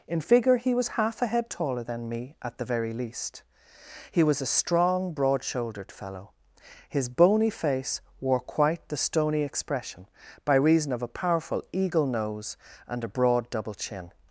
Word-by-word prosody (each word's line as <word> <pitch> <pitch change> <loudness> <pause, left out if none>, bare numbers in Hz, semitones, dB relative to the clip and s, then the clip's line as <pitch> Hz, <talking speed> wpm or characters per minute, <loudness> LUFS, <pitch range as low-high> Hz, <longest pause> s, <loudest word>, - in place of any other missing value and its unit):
In 165 -1 -2
figure 240 - +5
he 250 +1 0
was 245 -1 +1
half 225 +1 -1
a 245 - +2
head 235 +1 -1
taller 130 -8 -3
than 115 0 -6
me 120 +5 -7
at 120 0 -8
the 125 - -3
very 115 -2 -2
least. 120 0 -6 0.7
He 170 - +4
was 150 -2 +3
a 135 - -3
strong, 180 +3 +2
broad 135 -2 +1
shouldered 115 -6 -5
fellow. 95 0 -11 0.6
His 135 -4 -1
bony 200 - +5
face 140 -8 -2 0.2
wore 130 -1 +2
quite 150 +6 0
the 150 - -4
stony 155 +1 +1
expression 100 - -5 0.4
by 145 - +4
reason 150 0 +4
of 120 0 -4
a - - -2
powerful 165 +5 -1
eagle 180 -5 +1
nose 105 -3 -4 0.3
and 120 -1 -5
a 115 - -4
broad 120 +1 +2
double 110 -2 -5
chin. 95 -4 -8
135 Hz, 170 wpm, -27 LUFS, 120-170 Hz, 0.7 s, figure